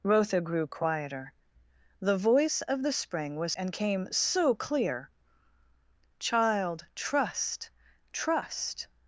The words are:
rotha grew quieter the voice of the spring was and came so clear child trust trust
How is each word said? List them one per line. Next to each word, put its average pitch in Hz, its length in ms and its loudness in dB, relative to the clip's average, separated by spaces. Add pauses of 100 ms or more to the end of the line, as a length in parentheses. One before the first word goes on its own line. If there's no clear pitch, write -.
rotha 208 380 4
grew 165 240 0
quieter 147 680 -4 (640)
the 196 180 2
voice 254 460 4
of 269 180 -2
the 285 100 0
spring 151 440 -4
was 165 200 -2
and 185 160 -4
came 196 400 -2
so 320 420 2
clear 170 560 -2 (1080)
child 208 760 2
trust - 760 -2 (420)
trust - 760 -4 (200)